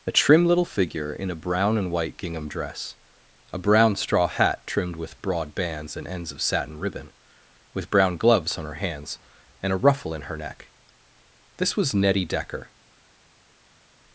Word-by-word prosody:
A - - 0
trim 160 +4 +7
little 175 0 +4
figure 80 - -2
in 95 +4 -5
a 90 - -4
brown 95 +6 0
and 95 -4 -2
white 85 -1 -3
gingham 85 -5 -6
dress, - - -7 0.6
a 95 - -4
brown 105 +2 +5
straw 90 -2 +2
hat - - +1
trimmed 90 -1 -2
with 80 0 -10
broad 85 -5 -3
bands 80 -5 -5
and - - -8
ends 85 -2 -7
of - - -11
satin 75 +2 -1
ribbon, - - -6 0.6
with - - -6
brown 95 -3 +4
gloves 110 -7 +4
on 80 - -7
her 75 +1 -10
hands, 80 -7 -5 0.4
and 95 - -1
a 95 - 0
ruffle 135 - +3
in 75 - -9
her - - -7
neck. - - -11 0.9
This - - 0
was 135 - +1
Nettie 100 -1 +3
Decker 80 - -5
90 Hz, 170 wpm, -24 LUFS, 80-100 Hz, 0.9 s, trim